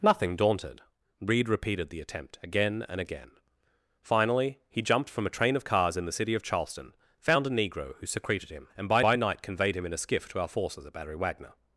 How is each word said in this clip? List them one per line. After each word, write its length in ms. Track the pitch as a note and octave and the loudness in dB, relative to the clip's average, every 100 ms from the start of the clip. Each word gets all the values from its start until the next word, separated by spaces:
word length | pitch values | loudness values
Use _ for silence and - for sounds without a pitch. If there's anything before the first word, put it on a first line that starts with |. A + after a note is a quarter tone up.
Nothing 320 | G#3 G#3 F2+ | 4 4 0
daunted, 460 | F2+ G#2+ G2 C#2 A1+ _ _ _ _ | 4 4 4 -4 -14 _ _ _ _
Reed 260 | G2 A#2 A2+ | 0 2 4
repeated 440 | G#2+ A2 G2 D#2+ | 0 0 -2 -4
the 80 | E2 | -8
attempt 400 | D2 E2 C2+ - | -8 -10 -10 -14
again 420 | F#2 G2+ G#2 G#2+ A2+ | -2 0 2 0 -6
and 100 | F#2 | -6
again. 300 | F2 D2 B1+ _ _ _ _ _ _ _ | -6 -8 -12 _ _ _ _ _ _ _
Finally, 560 | - A2+ A2 B2+ C3+ C3+ _ | 0 4 4 2 0 -4 _
he 140 | - | -6
jumped 300 | A2+ A#2+ D3 | 2 2 2
from 160 | - G2 | -4 -4
a 80 | |
train 200 | - A#2 | 0 2
of 80 | C3+ | 2
cars 320 | - G2+ F2 | 2 2 4
in 100 | F2 | 0
the 120 | F2 - | -4 -2
city 160 | A2 | -2
of 80 | A2 | -2
Charleston, 540 | - F2+ D#2 - C2+ _ _ _ | -2 -4 -4 -8 -16 _ _ _
found 260 | - D3+ | 2 2
a 60 | C#3 | 2
negro 420 | A#2+ G2+ - C2+ - | 0 0 -2 -8 -8
who 80 | - | -6
secreted 420 | - - G2+ - | -6 -2 -4 -4
him, 180 | D2+ C2 | -14 -14
and 140 | - G2 | -10 2
by 140 | A2+ | 4
by 140 | A#2 | 6
night 260 | A#2 A2+ F2+ | 4 0 -2
conveyed 340 | - F2+ G2 | -8 0 0
him 120 | F2+ F2 | 0 -4
in 60 | |
a 40 | E2 | -6
skiff 320 | - A2+ - | -2 -2 -2
to 100 | G2 | -6
our 80 | F2 | -4
forces 380 | - F2+ - | -2 -4 -6
at 80 | C#2+ | -14
Battery 220 | E2 D#2 | -12 -10
Wagner. 380 | D#2 F#2 D#2+ C#2 _ _ | -4 -4 -4 -14 _ _